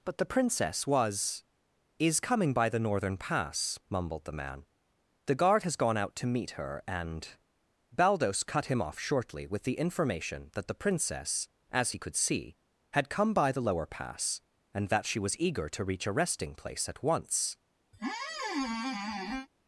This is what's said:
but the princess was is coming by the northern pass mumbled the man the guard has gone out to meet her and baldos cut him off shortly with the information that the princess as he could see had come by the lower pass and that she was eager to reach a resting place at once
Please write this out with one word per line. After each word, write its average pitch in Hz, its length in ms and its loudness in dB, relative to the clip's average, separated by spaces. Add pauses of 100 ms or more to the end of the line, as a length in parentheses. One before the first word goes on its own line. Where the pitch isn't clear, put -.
but 180 140 -4
the 185 80 2
princess 233 600 2
was 117 560 2 (560)
is 160 200 4
coming 208 320 4
by 120 180 4
the 113 100 0
northern 101 380 2
pass - 600 -2 (100)
mumbled 85 380 -2
the 76 60 -6
man 69 340 -8 (600)
the 139 80 4
guard 190 260 4
has 175 140 -2
gone 113 200 2
out 101 200 -2
to - 120 -2
meet 120 240 0
her 69 360 -6
and 82 400 -4 (640)
baldos 165 500 4
cut - 240 -2
him 123 160 0
off 76 180 -4
shortly 107 460 -2
with 92 160 -4
the - 160 -2
information 107 760 -2
that 101 120 -4
the - 160 -8
princess - 680 0 (220)
as 123 220 2
he 104 80 -6
could - 180 -8
see - 400 0 (380)
had 143 160 2
come 208 240 2
by 147 180 4
the 131 100 0
lower 90 280 2
pass - 520 -6 (320)
and 101 180 0
that 107 160 2
she - 120 -2
was 98 220 0
eager 127 300 0
to - 140 -4
reach 92 220 -2
a 104 60 0
resting 104 420 -2
place - 340 -8
at - 140 -10
once - 560 -2 (2000)